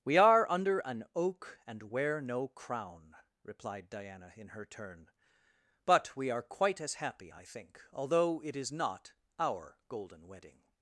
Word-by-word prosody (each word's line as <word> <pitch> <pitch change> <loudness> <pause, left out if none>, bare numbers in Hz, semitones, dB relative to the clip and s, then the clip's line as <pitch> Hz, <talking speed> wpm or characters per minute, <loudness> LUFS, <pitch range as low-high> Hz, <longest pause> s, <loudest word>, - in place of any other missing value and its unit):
"We 140 +6 +3
are 225 +3 +10
under 190 +2 +2
an 125 -4 -7
oak 180 +2 -3
and 110 -2 -12
wear 140 +8 -1
no 125 0 -4
crown," 90 -11 -10 0.3
replied 95 -3 -11
Diana 95 -3 -13
in 110 -3 -18
her 105 -1 -12
turn, 95 -7 -15 0.7
"but - - +5
we 135 -1 -2
are 120 0 -2
quite 195 +8 0
as 150 -2 -4
happy, - - -8
I - - -20
think, - - -17
although 165 +4 +2
it 150 -2 -8
is 135 -1 -5
not 150 -11 -5 0.3
our - - -3
golden 85 +1 -12
wedding." 95 -2 -20
125 Hz, 160 wpm, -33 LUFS, 100-160 Hz, 0.7 s, are